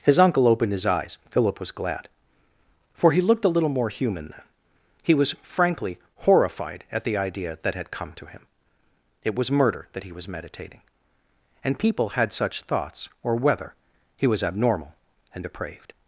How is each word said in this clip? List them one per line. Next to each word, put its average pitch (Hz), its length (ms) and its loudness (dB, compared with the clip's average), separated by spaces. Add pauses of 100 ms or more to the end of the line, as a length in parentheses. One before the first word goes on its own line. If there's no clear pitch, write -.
His 139 160 4
uncle 165 300 6
opened 113 240 4
his 95 140 -2
eyes; 87 340 -2 (100)
Philip 110 300 0
was 92 120 -10
glad, - 380 -8 (840)
for 214 180 4
he 180 100 2
looked 220 240 2
a 175 80 4
little 165 160 2
more 127 200 0
human 95 400 -4
then. - 120 -18 (640)
He 170 100 2
was 143 280 2
frankly 165 580 -2 (180)
horrified 90 760 2
at 113 120 -4
the 107 140 -2
idea 92 440 -4
that 95 140 -2
had 92 160 -10
come 85 220 -10
to - 120 -16
him, - 160 -20 (840)
it 107 120 -4
was 123 160 -2
murder 123 420 0
that - 100 -8
he 92 80 -14
was 87 160 -12
meditating; 82 540 -14 (840)
and 135 140 -2
people 208 320 0
had 117 240 0
such - 300 -4
thoughts - 460 -6 (120)
or 117 140 0
whether 123 400 -2 (420)
he - 80 0
was 110 160 2
abnormal 92 540 -2 (400)
and 90 100 -10
depraved. - 480 -12 (160)